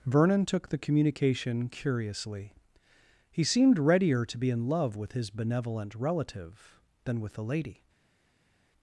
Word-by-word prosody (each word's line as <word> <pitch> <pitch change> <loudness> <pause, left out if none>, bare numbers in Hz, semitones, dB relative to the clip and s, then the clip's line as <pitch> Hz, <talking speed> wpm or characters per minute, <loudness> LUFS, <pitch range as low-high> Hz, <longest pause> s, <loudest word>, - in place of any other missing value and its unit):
Vernon 170 +9 +5
took 185 -2 -2
the 155 - -3
communication 135 -5 +1
curiously. 105 -6 -5 0.8
He 165 - 0
seemed 250 - +6
readier 155 -5 +4
to 120 - -9
be 130 +1 0
in 120 -1 -2
love 140 -7 0
with 105 -1 -9
his 120 -5 -5
benevolent 115 -1 -4
relative 125 - -6 0.3
than 120 -2 -3
with 105 -2 -9
the 110 - -9
lady. 150 +8 -5
125 Hz, 135 wpm, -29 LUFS, 115-155 Hz, 0.8 s, seemed